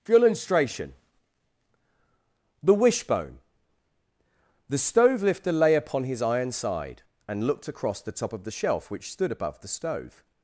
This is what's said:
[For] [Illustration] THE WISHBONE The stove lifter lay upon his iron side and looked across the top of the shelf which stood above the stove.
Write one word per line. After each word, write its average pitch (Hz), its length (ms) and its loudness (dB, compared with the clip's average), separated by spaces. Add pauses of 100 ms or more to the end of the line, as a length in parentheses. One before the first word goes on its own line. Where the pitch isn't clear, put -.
[For] 214 100 2
[Illustration] 185 800 2 (1700)
THE 175 100 6
WISHBONE 107 680 2 (1300)
The 139 100 -2
stove 233 440 2
lifter 185 300 0
lay 160 240 4
upon 143 300 -2
his 127 160 -4
iron 123 300 -2
side 82 520 -6 (240)
and 104 180 -4
looked 139 220 -2
across 110 340 -6
the 107 100 -10
top 110 220 -8
of 98 100 -12
the 110 80 -8
shelf 120 380 -4
which - 220 -10
stood 185 200 -4
above 82 300 -6
the 101 80 -16
stove. 80 560 -10 (200)